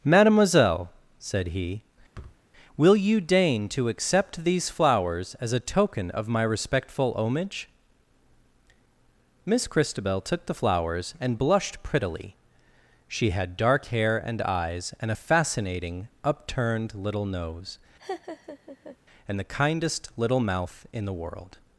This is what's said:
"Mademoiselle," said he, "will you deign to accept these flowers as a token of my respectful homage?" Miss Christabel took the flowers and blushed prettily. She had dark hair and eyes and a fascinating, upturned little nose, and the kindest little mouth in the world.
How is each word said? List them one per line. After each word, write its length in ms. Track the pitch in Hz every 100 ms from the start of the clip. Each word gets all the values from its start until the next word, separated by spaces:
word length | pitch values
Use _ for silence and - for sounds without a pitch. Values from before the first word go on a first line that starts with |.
"Mademoiselle," 880 | 139 180 214 214 202 165 107 85 87 - _ _
said 280 | - 98 87
he, 360 | 90 87 101 _ _ _ - - _ _ _ - -
"will 180 | 160 208
you 240 | 196 220
deign 480 | 165 180 180 113 104
to 220 | - 120
accept 560 | 113 - 185 202 - 165
these 240 | 180 -
flowers 640 | - 156 113 90 85 95 -
as 100 | 117
a 80 | 123
token 500 | - 190 208 - 90
of 140 | - 107
my 160 | 113
respectful 720 | 113 110 - 131 - - 127 -
homage?" 520 | 110 139 196 - - _ _ _ _ _ _ _ _ _ _ _ _ _ _ _ _ _
Miss 240 | - 240 -
Christabel 540 | 160 147 - 98 95
took 240 | - 175 -
the 80 |
flowers 640 | 165 110 90 82 85 87 -
and 200 | 127 113
blushed 420 | 131 196 - -
prettily. 540 | - 147 98 80 - _ _ _ _ _ _ _ _
She 240 | - 113
had 260 | 92 90 90
dark 280 | 113 135 -
hair 320 | 117 110 110
and 240 | - 113
eyes 500 | 92 92 85 87 - -
and 100 | 110
a 60 |
fascinating, 960 | 107 - 165 156 - 98 90 85 90 107 _
upturned 720 | 143 147 - - 117 113 110 101
little 300 | 101 104 101
nose, 520 | 92 82 82 95 - _ _ - 370 - 320 - 285 - 277 - 262 _ _ -
and 100 | 98
the 200 | 95 -
kindest 500 | 143 160 160 - - -
little 240 | 117 131
mouth 460 | 110 92 90 - -
in 120 | 120
the 100 | 101
world. 440 | 90 82 - 92 - _